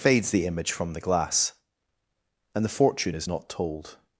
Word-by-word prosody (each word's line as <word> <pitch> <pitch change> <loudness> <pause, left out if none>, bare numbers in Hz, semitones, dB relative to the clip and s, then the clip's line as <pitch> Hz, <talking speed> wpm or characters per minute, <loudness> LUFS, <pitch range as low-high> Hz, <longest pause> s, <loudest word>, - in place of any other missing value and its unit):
Fades 125 -6 +5
the 90 - +2
image 85 -2 -2
from 85 -1 -4
the 85 - -8
glass, - - +3 1.0
And 105 +1 +1
the - - -1
fortune 110 -8 +2
is 80 +2 -5
not 85 -2 -5
told. 75 -3 -7
85 Hz, 170 wpm, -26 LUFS, 80-105 Hz, 1.0 s, Fades